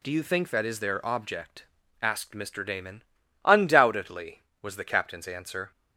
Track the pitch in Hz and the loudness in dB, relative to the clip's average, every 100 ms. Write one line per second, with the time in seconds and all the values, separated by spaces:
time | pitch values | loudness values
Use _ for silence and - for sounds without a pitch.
0 | - 156 147 180 175 113 113 107 104 98 | -4 -4 0 -2 0 -2 -2 -4 -4 -4
1 | - 120 107 85 82 - - _ _ _ | -4 -4 -4 -10 -10 -20 -20 _ _ _
2 | 113 104 - 104 101 - 98 95 92 104 | -2 -2 -8 -12 -10 -8 -6 -6 -8 -16
3 | _ _ _ _ - 208 190 151 120 107 | _ _ _ _ 4 6 8 8 8 4
4 | 90 90 82 - _ _ 104 98 92 101 | -6 -10 -12 -16 _ _ -12 -10 -2 -2
5 | - 87 92 90 90 95 98 _ _ | -2 -12 -10 -12 -10 -12 -12 _ _